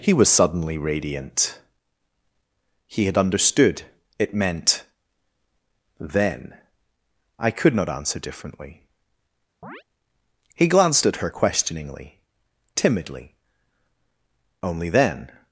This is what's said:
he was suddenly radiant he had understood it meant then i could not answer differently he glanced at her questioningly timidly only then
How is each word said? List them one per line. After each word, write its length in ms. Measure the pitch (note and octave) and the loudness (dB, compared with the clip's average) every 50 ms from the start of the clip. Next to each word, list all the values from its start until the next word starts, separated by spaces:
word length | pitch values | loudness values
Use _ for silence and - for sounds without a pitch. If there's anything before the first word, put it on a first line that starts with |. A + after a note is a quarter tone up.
he 120 | - G#3 F#3+ | 4 4 6
was 160 | C#3+ G#2 - | 6 6 6
suddenly 500 | - - F#2+ D#2+ E2 F2 D#2+ D#2+ D#2+ D#2 | 6 4 4 4 2 -2 -4 -4 -4 -4
radiant 800 | D2 D#2 D2+ D#2 D2 D2 C#2+ C#2 C2+ - _ - - - - - _ _ _ _ _ _ _ _ _ _ _ _ _ _ _ _ _ _ _ _ _ _ _ _ _ | -2 -2 -2 -2 -4 -6 -8 -8 -10 -6 _ -4 -4 -4 -6 -16 _ _ _ _ _ _ _ _ _ _ _ _ _ _ _ _ _ _ _ _ _ _ _ _ _
he 180 | _ - - G#2 | _ -2 -2 0
had 140 | F#2+ F2+ G2+ | 2 2 2
understood 640 | F#2+ F#2+ G2+ G2 - - - - C3+ G2+ D#2+ - - - _ _ _ _ _ | 2 2 0 2 2 2 4 4 4 4 4 -2 -14 -20 _ _ _ _ _
it 160 | - G#2+ - - | -4 -4 -2 -2
meant 480 | G#2 G2 F#2 E2+ D#2+ D2+ - - - - _ _ _ _ _ _ _ _ _ _ _ _ _ _ _ _ _ _ _ _ _ _ _ | -2 -2 -2 -4 -2 -2 -2 -2 -2 -6 _ _ _ _ _ _ _ _ _ _ _ _ _ _ _ _ _ _ _ _ _ _ _
then 580 | D2+ D2+ D2+ G2 G#2 G2 C#2+ B1 B1 - - - _ _ _ _ _ _ _ _ _ _ _ _ _ _ _ | -14 -2 0 0 0 0 -2 -6 -14 -18 -20 -20 _ _ _ _ _ _ _ _ _ _ _ _ _ _ _
i 140 | - A#2 A2+ | -2 -2 -2
could 240 | - - - E3 A#2+ | -2 2 2 2 2
not 120 | G#2 F2 | 2 -4
answer 300 | E2 C#2 C#2 D2 - - | -4 -6 -8 -6 -8 -8
differently 640 | - - C#2+ - - - D#2 - _ D2 C#2 - _ _ _ _ _ _ _ _ _ _ _ _ _ _ _ _ _ - - E4 A#4+ _ _ _ _ _ _ _ _ _ _ _ _ _ _ _ | -6 -10 -12 -12 -12 -16 -16 -14 _ -18 -18 -18 _ _ _ _ _ _ _ _ _ _ _ _ _ _ _ _ _ -20 -20 -20 -20 _ _ _ _ _ _ _ _ _ _ _ _ _ _ _
he 140 | - E3+ E3+ | 0 2 4
glanced 380 | E3+ F#3+ F#3 E3 C#3+ - - | 6 4 4 4 2 2 2
at 160 | A2 - - | 2 0 0
her 80 | G2+ E2+ | -6 -6
questioningly 880 | - - - G2 - - - - E2 D#2+ D2+ C#2+ C2 C#2 C#2+ D2 _ _ _ _ _ _ _ _ _ _ _ _ _ | 0 0 0 2 2 0 -4 -4 -6 -8 -10 -12 -12 -14 -16 -18 _ _ _ _ _ _ _ _ _ _ _ _ _
timidly 600 | - - F#3 A#2+ F2+ - - C#2 B1+ B1+ - _ _ _ _ _ _ _ _ _ _ _ _ _ _ _ _ _ _ _ _ _ _ _ _ _ _ | 0 0 0 0 0 -4 -8 -14 -14 -14 -18 _ _ _ _ _ _ _ _ _ _ _ _ _ _ _ _ _ _ _ _ _ _ _ _ _ _
only 260 | - F#2 E2+ E2 E2+ E2+ | -8 -6 -4 -4 -6 -2
then 420 | E2 B2+ C#3 G#2 C#2 B1 B1 - - _ _ _ | 0 0 0 0 -2 -8 -14 -18 -20 _ _ _